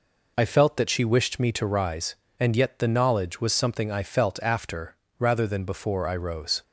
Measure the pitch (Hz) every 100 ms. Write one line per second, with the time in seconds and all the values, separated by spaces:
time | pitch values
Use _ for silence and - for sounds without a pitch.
0 | _ _ _ - 113 - 147 - 117 -
1 | 113 123 - - 120 - 104 101 90 82
2 | - - _ _ 123 113 131 _ 120 117
3 | 127 110 90 - 113 - 123 - 107 101
4 | 98 - 104 - 113 120 - 85 82 _
5 | _ _ 120 117 110 98 92 95 110 95
6 | 82 90 87 82 76 - _